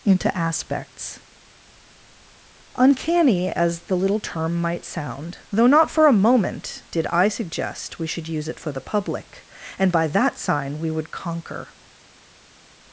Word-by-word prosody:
into 190 -3 +3
aspects 165 -2 -4 1.6
uncanny 260 - +4
as 170 0 0
the 185 - -1
little 195 +3 +1
term 165 -3 -3
might 170 0 -2
sound 150 +4 -7 0.2
(though 230 +4 +5
not 305 +4 +6
for 310 -1 +6
a 290 - +7
moment 220 +1 +2
did 165 -1 -1
I 175 +3 +4
suggest 205 -6 -5
we 165 - -3
should 165 0 -5
use 155 -1 -4
it 160 - -7
for 155 - -5
the 135 -1 -7
public), 210 -1 -5 0.3
and 190 -1 +3
by 165 -2 +2
that 150 - +1
sign 145 0 -2
we 160 0 -2
would 160 0 -5
conquer. 170 -2 -7
170 Hz, 145 wpm, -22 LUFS, 160-210 Hz, 1.6 s, a